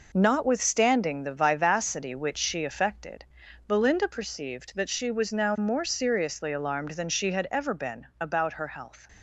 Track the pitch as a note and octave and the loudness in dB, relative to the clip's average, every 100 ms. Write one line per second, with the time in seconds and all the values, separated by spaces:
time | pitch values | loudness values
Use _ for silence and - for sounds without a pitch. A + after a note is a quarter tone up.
0 | - F#3+ G#3 C#4+ C4 B3 - - A3+ B3+ | -2 4 6 4 2 2 2 4 4 4
1 | E3+ C#3+ C#3 C3+ D3+ D3+ E3+ G#3 A3 D#3 | 2 -2 -6 2 4 6 4 4 0 -6
2 | C#3 B2+ D3 - - E3+ D3 - G3 G#3 | -6 -4 -4 -2 -2 -2 -4 0 0 0
3 | - - - - - - - G#3 A#3+ E4+ | -16 -16 -20 -20 -20 -20 0 4 4 4
4 | G4 - G3+ - C#3 B2+ - F#3+ F#3+ - | 0 -2 -8 -8 -8 -8 -8 -6 -4 -2
5 | B3 A3+ G#3+ G#3+ G#3 G#3 G#3 B3+ E4+ - | -2 -2 -2 0 0 0 0 0 -2 -2
6 | B3 A3+ D#3 - D#3 C#3+ C#3+ C#3 D3+ D#3+ | 0 2 0 -2 -4 -2 -2 -4 -6 -6
7 | E3+ - G3 F#3 F#3+ - F#3 E3+ C3 A#2 | -4 -2 0 -2 -2 -4 -4 -4 -6 -8
8 | - _ D#3+ E3 D#3+ - D3+ C#3+ A#2+ - | -16 _ -2 0 -2 -4 -8 -8 -14 -18
9 | - - | -20 -20